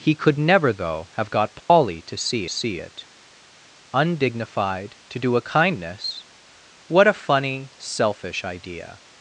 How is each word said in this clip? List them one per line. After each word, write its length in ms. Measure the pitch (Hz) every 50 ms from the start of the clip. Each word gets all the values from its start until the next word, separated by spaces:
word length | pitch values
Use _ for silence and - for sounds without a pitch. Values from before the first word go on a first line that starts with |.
He 140 | - 156 151
could 200 | - - 156 143
never 380 | 143 151 160 190 196 151 127 107
though 360 | 92 90 82 80 78 80 - -
have 160 | - 110 107
got 240 | - 110 107 - -
Polly 480 | - - - 170 170 143 101 85 82 -
to 100 | - 107
see 300 | 98 - - - - 92 80
see 300 | - - - 87 85
it. 260 | 80 80 87 - - - - - - - - - - - - - - - - - - - -
Undignified 1040 | - 131 151 170 175 151 139 123 117 117 113 - - 117 101 95 95 92 101 104 - - - -
to 100 | - 123
do 160 | 120 127 120
a 60 | 120
kindness? 840 | - - - 151 165 190 170 101 85 82 90 - - - - - - - - - - - - - - - - - -
What 180 | - 160 185 202
a 140 | 214 196 -
funny, 500 | - - 143 135 139 135 135 135 139 135 -
selfish 640 | - - - - - 120 107 101 - - 90 87 -
idea! 600 | - 92 90 90 - 90 87 82 85 87 - - - - - -